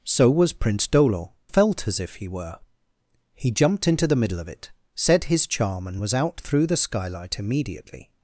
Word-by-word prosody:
So 125 -3 +5
was 170 +4 +3
Prince 105 -3 -1
Dolor 115 - +3 0.2
felt 200 - +2
as 100 -2 -1
if 90 -2 -9
he 95 - -11
were. 90 -2 -10 0.7
He 125 - -3
jumped 170 - +2
into 165 0 +3
the 150 -2 +2
middle 105 -8 -1
of 85 - -12
it, - - -15 0.2
said 170 +1 +3
his 165 -1 +2
charm, 95 -4 -3
and 95 +2 -8
was 105 +4 -2
out 160 +6 -1
through 145 +2 +1
the 175 0 0
skylight 95 - -3
immediately. 125 +8 -6
120 Hz, 190 wpm, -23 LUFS, -, 0.7 s, So